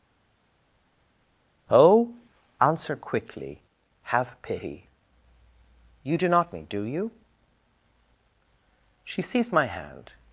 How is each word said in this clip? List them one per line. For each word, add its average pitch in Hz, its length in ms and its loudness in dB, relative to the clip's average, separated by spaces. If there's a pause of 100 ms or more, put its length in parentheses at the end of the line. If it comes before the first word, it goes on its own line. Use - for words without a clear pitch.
(1700)
Oh, 196 400 8 (520)
answer 151 340 0
quickly 76 640 -8 (440)
have 123 380 -2
pity... 87 420 -10 (1200)
You 147 120 -2
do 175 140 -2
not 175 240 2
me 80 160 -14
do 101 140 -6
you?" 165 280 -6 (1900)
She - 200 -8
seized 240 280 -2
my 156 140 2
hand. 76 460 -12 (220)